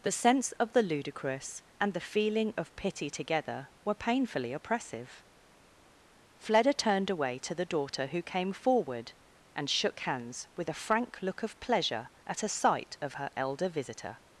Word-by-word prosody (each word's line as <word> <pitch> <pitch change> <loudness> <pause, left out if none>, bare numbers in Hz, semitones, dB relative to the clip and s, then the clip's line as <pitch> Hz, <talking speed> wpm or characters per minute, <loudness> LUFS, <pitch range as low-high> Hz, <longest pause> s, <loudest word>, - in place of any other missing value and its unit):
The 205 - +1
sense 245 +5 +5
of 235 0 0
the 245 - +8
ludicrous 145 - -4 0.2
and 205 0 +2
the 175 - -2
feeling 215 +3 +1
of 165 -1 -5
pity 170 -6 -3
together 150 -2 -2 0.2
were 210 - +2
painfully 235 - 0
oppressive. 150 - -5 1.1
Fleda 225 +6 +6
turned 200 -6 +3
away 135 -9 -1
to 175 - -4
the 180 +1 -2
daughter 140 -5 -1
who 175 +4 -3
came 185 +2 -1
forward 190 - +1 0.4
and - - -3
shook - - +3
hands 120 0 -4
with 175 -2 -3
a - - -2
frank 220 +7 0
look 190 +3 -4
of 225 - -5
pleasure 220 - +1 0.2
at - - -3
a - - -1
sight - - +2
of 145 -2 -6
her 140 0 -4
elder 135 +8 0
visitor. 140 -9 -7
180 Hz, 165 wpm, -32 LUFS, 140-220 Hz, 1.1 s, the